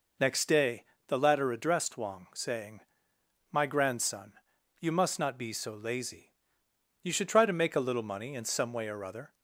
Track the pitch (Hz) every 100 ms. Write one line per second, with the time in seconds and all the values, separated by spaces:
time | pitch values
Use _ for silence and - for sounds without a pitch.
0 | _ _ 131 - - 156 135 117 _ _
1 | - 131 147 147 135 117 151 170 - -
2 | 107 95 90 - - 117 104 107 _ _
3 | _ _ _ _ _ 151 147 143 139 120
4 | - 104 101 - _ _ _ _ 165 165
5 | 180 - 147 127 117 104 117 107 113 123
6 | 120 85 _ _ _ _ _ _ _ _
7 | 180 - 196 220 220 170 165 151 127 123
8 | 107 98 120 135 113 - 120 120 110 107
9 | 95 104 147 _